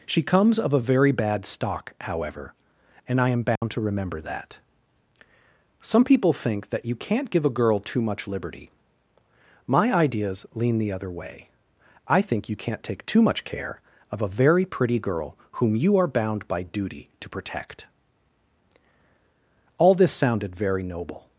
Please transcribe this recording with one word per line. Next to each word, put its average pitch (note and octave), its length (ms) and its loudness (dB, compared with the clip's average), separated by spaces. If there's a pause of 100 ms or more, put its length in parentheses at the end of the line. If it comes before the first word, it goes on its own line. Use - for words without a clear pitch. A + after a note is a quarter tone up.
She - 180 0
comes G#3+ 360 4
of D3 140 0
a C#3+ 60 4
very C3 340 4
bad G#2+ 340 0
stock, - 560 -6
however; D2+ 520 -8 (520)
and B2+ 140 0
I B2+ 80 2
am A#2+ 140 0
bound A2+ 300 -2
to - 80 -4
remember G2 420 -4
that. - 380 -12 (1200)
Some A#3+ 220 4
people F#3 280 4
think G#2 380 -4
that A2 140 -6
you A#2 120 -4
can't B3 340 -4
give D#3+ 140 0
a B2+ 120 0
girl A2+ 240 2
too - 220 -4
much G#2+ 240 -4
liberty. F#2+ 440 -10 (960)
My F3+ 260 2
ideas A2 600 0
lean A#2 240 0
the G#2 140 -2
other F#2+ 180 -8
way. D#2+ 400 -12 (580)
I E3+ 140 4
think G#2+ 260 -2
you G#2+ 80 -4
can't - 260 -6
take - 240 -8
too A3+ 160 4
much - 220 2
care - 360 -10 (300)
of G#2 100 -8
a G#2+ 80 -2
very C#3 360 4
pretty B2 340 0
girl E2 380 -4 (160)
whom A2 240 0
you F#3 200 2
are F3+ 120 2
bound G#2+ 400 -2
by F2+ 140 -2
duty F2 480 -8 (100)
to - 80 -14
protect." - 580 -10 (1900)
All F#3 160 6
this F3+ 180 4
sounded G#2+ 440 0
very F#2+ 260 -2
noble F2 440 -10 (120)